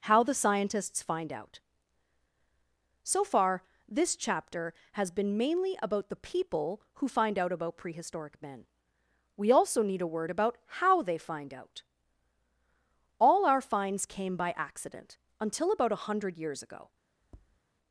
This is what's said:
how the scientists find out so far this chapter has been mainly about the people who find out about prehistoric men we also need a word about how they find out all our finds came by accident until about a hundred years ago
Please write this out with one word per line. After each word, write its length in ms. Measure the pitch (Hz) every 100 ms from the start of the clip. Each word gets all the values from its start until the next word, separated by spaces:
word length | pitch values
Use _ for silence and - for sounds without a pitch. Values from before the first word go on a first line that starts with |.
how 180 | - 214
the 100 | 240
scientists 680 | 269 214 202 202 208 - -
find 280 | - 160 160
out 280 | 123 - - _ _ _ _ _ _ _ _ _ _ _ _ _ _
so 200 | - 370
far 380 | 403 233 190 185 _ _ -
this 280 | 214 349
chapter 580 | - - 170 - 175 165 - _
has 180 | - 190
been 260 | 180 202 208
mainly 400 | 254 349 381 370
about 300 | 180 208 -
the 60 |
people 640 | 208 - 349 370 160 151 208 _
who 120 | - 180
find 300 | - 220 196
out 140 | 180
about 260 | 175 170 -
prehistoric 640 | 180 160 160 165 151 _
men 240 | 147 127 - _ _ _ _ _ _ -
we 140 | 208
also 320 | 269 - 247
need 180 | 208 190
a 60 | 170
word 240 | 160 165
about 260 | 180 220 240 _
how 340 | - 359 370
they 160 | 190 160
find 340 | - 156 143
out 300 | 131 - - _ _ _ _ _ _ _ _ _ _ _ _ _ _
all 240 | 247 370
our 160 | 349 269
finds 460 | - 208 196 196 -
came 320 | - 190 185
by 160 | 175 -
accident 640 | 151 - - - - - _ _
until 320 | 214 - 339
about 220 | 427 240
a 140 | 190 -
hundred 320 | 214 196 160
years 240 | 160 135
ago 280 | - - - _ _ _ _ - _ _ _ _ _